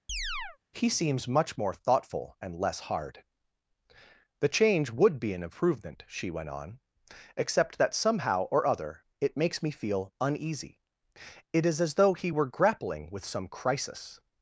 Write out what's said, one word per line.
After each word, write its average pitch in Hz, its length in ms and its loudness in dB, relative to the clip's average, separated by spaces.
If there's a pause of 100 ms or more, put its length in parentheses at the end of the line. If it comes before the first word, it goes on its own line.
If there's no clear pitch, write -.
(760)
He 240 140 0
seems 143 400 0
much 147 280 2
more 101 160 -2
thoughtful - 680 -2
and 90 160 -8
less 95 240 -2
hard. 78 420 -6 (1160)
The - 80 2
change 180 420 4
would 139 300 4
be 107 120 -2
an 87 120 -4
improvement," 85 640 -2
she - 220 -6
went 80 180 -6
on, 73 320 -10 (560)
"except - 420 0
that 135 160 4
somehow 131 560 0
or - 160 2
other 85 380 -2 (160)
it 139 160 0
makes 165 260 0
me 151 80 0
feel 98 500 -2
uneasy. 147 600 -4 (720)
It 160 120 4
is 165 160 2
as 165 140 2
though 196 180 6
he 170 200 -2
were 151 160 2
grappling 104 640 0
with 98 120 -8
some 95 240 -6
crisis." - 720 -6 (220)